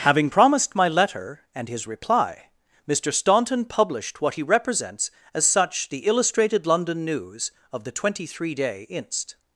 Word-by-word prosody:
Having 145 0 +4
promised 265 - +5
my 185 -1 +5
letter 175 -4 -1
and 125 -3 -9
his 115 -1 -7
reply, 110 0 -1 0.4
Mister 145 0 0
Staunton 235 - +3
published 215 -7 -2
what 150 - -1
he 155 - -6
represents 220 - 0 0.2
as 160 0 +4
such 180 +2 +2
the 140 -4 -9
Illustrated 220 -3 +2
London 165 0 0
News 115 - -5 0.2
of 125 -4 -8
the 125 - -10
twenty 200 - -3
three 165 +1 -7
day 135 -9 -5
inst. - - -6
165 Hz, 155 wpm, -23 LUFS, 140-210 Hz, 0.4 s, promised